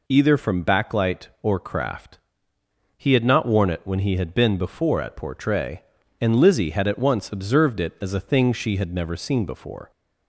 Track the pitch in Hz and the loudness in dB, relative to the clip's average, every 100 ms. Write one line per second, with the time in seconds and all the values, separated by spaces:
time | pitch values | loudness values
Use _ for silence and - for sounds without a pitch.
0 | _ 135 143 143 - 92 85 98 110 107 | _ 4 4 2 2 -2 2 0 0 -2
1 | 92 87 - _ 110 95 - 87 58 50 | 0 -2 -10 _ -2 -2 -4 -6 -6 -8
2 | - _ _ _ _ _ _ _ _ _ | -16 _ _ _ _ _ _ _ _ _
3 | 139 127 117 143 120 107 98 80 98 95 | 2 2 4 2 4 2 2 0 -4 -2
4 | 101 92 85 104 117 95 90 - 160 92 | 0 -2 -2 0 2 0 -4 -4 -2 -2
5 | 60 - 73 - - 101 64 85 _ _ | -4 -10 -12 -8 -4 -2 -4 -10 _ _
6 | _ _ 117 113 180 151 78 85 98 101 | _ _ 0 6 4 4 -2 -2 -2 0
7 | 135 113 - 101 98 139 156 101 82 _ | -2 -2 -4 -8 0 2 2 -2 -6 _
8 | 95 95 - 139 123 117 113 95 87 87 | -6 -6 -2 0 2 0 -4 -4 -4 -4
9 | 82 85 - 131 85 64 - - - _ | -6 -8 -4 -4 -4 -8 -12 -16 -18 _
10 | _ _ | _ _